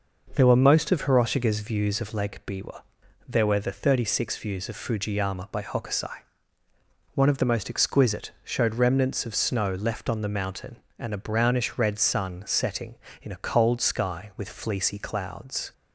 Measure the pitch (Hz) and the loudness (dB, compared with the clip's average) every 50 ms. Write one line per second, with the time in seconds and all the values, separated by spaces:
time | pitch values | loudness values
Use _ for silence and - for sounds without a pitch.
0 | _ _ _ _ _ - - - 131 123 123 127 131 139 151 160 - - 190 147 | _ _ _ _ _ -6 2 4 6 6 6 8 8 8 6 6 4 2 0 0
1 | - - 131 127 117 - - 131 120 113 104 107 104 - 110 104 104 104 101 - | 2 4 4 4 4 2 0 0 0 0 0 0 -2 -2 -2 0 0 0 0 -2
2 | 107 - - 107 101 101 - - _ - 98 95 - - - - _ _ _ _ | -4 -4 -2 -4 -4 -4 -6 -10 _ -8 -8 -6 -8 -10 -12 -14 _ _ _ _
3 | _ - _ _ _ - 120 117 107 104 104 104 101 98 - - - 143 135 123 | _ -20 _ _ _ -2 2 2 4 4 2 2 0 -4 -6 0 2 2 4 4
4 | 117 - - - 123 - - - - 107 98 92 - - 107 - - - 117 101 | 2 0 0 -2 -2 -4 -4 -6 -4 -4 -4 -4 -4 -6 -8 -8 -4 -2 -2 -2
5 | - 110 101 101 101 98 95 90 90 - - 107 101 - - 113 - - - - | -2 -2 0 0 0 0 -2 -4 -6 -6 -6 -6 -6 -4 -6 -6 -4 -4 -6 -6
6 | - - - - _ _ _ _ _ _ _ _ _ _ _ _ _ _ _ _ | -4 -6 -10 -12 _ _ _ _ _ _ _ _ _ _ _ _ _ _ _ _
7 | _ _ _ 139 135 147 139 - 131 123 120 107 - - 117 - - - - 139 | _ _ _ 2 4 4 4 4 4 2 2 2 0 -4 -2 -2 -2 2 4 4
8 | 131 110 95 - - - - _ _ - - - 120 113 110 117 123 123 131 135 | 4 4 2 -4 -8 -12 -16 _ _ -6 -2 0 0 0 2 2 2 4 4 2
9 | 131 131 127 - - 117 - - - - 127 117 104 98 95 92 104 113 110 - | 2 0 0 -4 -6 -4 -2 -2 -2 0 0 0 0 0 0 0 -2 -2 -2 -2
10 | - - 117 110 107 101 104 104 95 95 95 - - - 117 - _ _ _ - | -2 -2 -2 0 -2 -2 -2 -2 -2 -4 -6 -8 -10 -12 -14 -16 _ _ _ -8
11 | - 107 107 101 - - 107 113 117 120 127 123 117 - - - 117 107 104 - | -6 -4 -4 -4 -4 -2 2 4 4 4 4 2 0 -2 0 0 0 0 2 0
12 | - - - 110 98 92 90 90 98 - - - - 104 - - - 107 - _ | -2 0 0 0 -2 -2 -6 -8 -6 -4 -2 -2 -2 -2 -4 -6 -10 -10 -12 _
13 | - - - - - 110 95 - - - - 123 113 117 123 117 - - - - | -20 -20 -20 -14 -10 -10 -8 -8 -6 0 4 4 4 4 2 2 0 0 0 0
14 | 104 92 85 82 107 104 - - 98 - - - - 113 104 95 - - - 104 | -2 -2 -4 -8 -12 -14 -8 -8 -8 -8 -8 -8 -4 -4 -2 -2 -2 -4 -4 -6
15 | - - - 101 92 92 87 87 - 131 - - - - _ _ _ _ | -8 -6 -6 -6 -6 -6 -10 -12 -12 -8 -8 -8 -8 -8 _ _ _ _